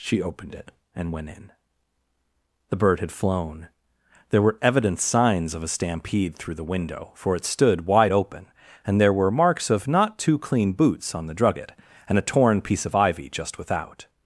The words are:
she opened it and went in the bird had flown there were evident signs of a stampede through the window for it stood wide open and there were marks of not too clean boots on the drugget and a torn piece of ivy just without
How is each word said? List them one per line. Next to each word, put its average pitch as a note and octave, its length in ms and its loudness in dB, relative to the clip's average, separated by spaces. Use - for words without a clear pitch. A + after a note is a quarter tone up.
she A2 160 -2
opened F2 360 -8
it - 160 -18
and E2+ 160 -6
went D#2 180 -10
in G2 240 -20
the G2 80 -2
bird F#2 240 2
had E2+ 100 -6
flown E2 560 -4
there G#2+ 120 4
were G#2+ 200 2
evident B2 400 2
signs G2 520 0
of D#2+ 80 -8
a E2 60 -8
stampede E2+ 720 -4
through - 180 -10
the D#2+ 80 -12
window E2 520 -6
for F#2 200 -2
it E2+ 80 -8
stood F#2+ 420 2
wide G2+ 280 4
open G2 340 -2
and G2+ 160 2
there G2+ 100 6
were G2 200 2
marks D#3+ 400 0
of G#2+ 160 0
not G3 320 0
too D#3 180 2
clean G#2+ 360 0
boots G#2 420 0
on D#2+ 100 -6
the D#2+ 80 -8
drugget E2 380 0
and G2+ 120 2
a - 20 2
torn A2+ 400 2
piece - 240 -2
of - 100 -6
ivy E2+ 320 2
just - 300 -10
without - 480 -8